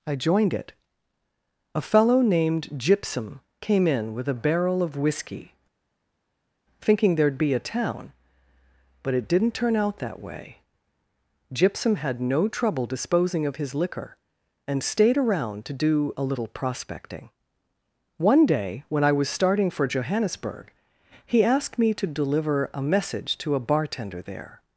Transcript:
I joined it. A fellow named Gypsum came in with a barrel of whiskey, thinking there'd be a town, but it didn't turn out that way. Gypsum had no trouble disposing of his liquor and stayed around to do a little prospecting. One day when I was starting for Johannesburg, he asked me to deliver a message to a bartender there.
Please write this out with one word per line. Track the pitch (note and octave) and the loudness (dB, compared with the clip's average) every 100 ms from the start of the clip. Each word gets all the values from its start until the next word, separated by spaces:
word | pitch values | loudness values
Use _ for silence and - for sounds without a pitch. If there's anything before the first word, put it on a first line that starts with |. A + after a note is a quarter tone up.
| - | -4
I | |
joined | C#3 D#3 G3 G#3+ | -2 2 4 2
it. | B2+ - _ _ _ _ _ _ _ _ _ _ | 0 -6 _ _ _ _ _ _ _ _ _ _
A | D#3 | -8
fellow | - G#3+ A3+ B3+ | 2 4 6 4
named | A#3+ E3+ D#3+ E3 - | 4 4 2 0 -4
Gypsum | C#3+ B2+ G3 - B2+ G#2+ C#3 _ _ | -4 2 2 2 -6 -6 -12 _ _
came | - G3+ F3 | 0 4 4
in | B2+ A2 | 2 -2
with | A2 B2+ | -4 -2
a | B2 | 0
barrel | C#3+ E3+ F3+ F#3 | 0 2 0 0
of | E3+ C#3 | -2 0
whiskey, | D3 D3 - - - _ _ _ _ _ _ _ _ _ _ _ _ _ | 0 -2 -8 -12 -12 _ _ _ _ _ _ _ _ _ _ _ _ _
thinking | - G#3 G#3 D#3+ | 0 4 4 4
there'd | D3 C3+ | 2 2
be | D3+ | 0
a | B2+ | 0
town, | - A#3 G3 A2 C3+ _ _ _ _ _ _ _ _ _ | -2 -4 -4 -6 -14 _ _ _ _ _ _ _ _ _
but | C3+ | -2
it | B2+ A2 | -2 2
didn't | F3 A3+ | 2 2
turn | - A#3+ A3 | 0 0 0
out | G#3 G3+ | -2 -4
that | A#2 - | -10 -8
way. | F#2+ E2+ - - _ _ _ _ _ _ _ _ _ | -12 -12 -14 -20 _ _ _ _ _ _ _ _ _
Gypsum | B2+ F#3+ - A#3 F#3+ | 0 0 2 0 0
had | D3 B2 | -2 -2
no | B2 C#3 G#3+ | 0 0 0
trouble | - A3+ D3 A#2+ | 0 -2 -2 -4
disposing | B2+ - F3 F3+ E3+ D3 | -6 0 0 2 0 -4
of | C3+ | -4
his | C#3 | -6
liquor | C#3+ F3+ - - - _ _ _ _ - | -2 -4 -4 -12 -18 _ _ _ _ -4
and | C#3 | -4
stayed | - - A3 C4 | -2 4 4 4
around | B3 F3+ A#2 G#2 G#2+ | 2 0 -2 -6 -8
to | |
do | C3+ D#3 D3+ D3 - | -2 2 2 0 -2
a | |
little | C3+ C3 A2+ | -4 -2 -6
prospecting. | - C3 A#2+ - E2 - F2 - _ _ _ _ _ _ _ _ - | -4 -4 -4 -10 -12 -10 -14 -14 _ _ _ _ _ _ _ _ 0
One | F3 C#4+ | 4 6
day | C#4 C3+ G2 G#2+ - | 4 2 -2 -8 -4
when | D3 | 2
I | D3 | 4
was | C#3+ C#3 | 2 0
starting | - F#3 G#3 F#3+ | 0 0 2 0
for | - C3+ | 0 -2
Johannesburg, | C3 A#2+ G#3 G#3 - G#2+ - - _ _ _ _ - | -2 -2 -2 -2 -4 -10 -10 -18 _ _ _ _ -20
he | _ A#3 | _ 2
asked | G#3+ C4+ - - | 4 2 -2 0
me | A3+ | 0
to | G#3+ F3 | 2 -4
deliver | D3+ C#3 D3 D#3 C#3 C#3 | -2 0 0 0 0 -2
a | C#3+ | -4
message | C3+ G3 - G#2+ - - | 0 0 -2 -8 -6 -6
to | D#3 | -2
a | C#3 | -2
bartender | A#2+ D3+ D#3 - G#2 F2+ | 0 0 -2 -6 -8 -8
there. | F#2+ F#2+ - - _ | -10 -12 -12 -20 _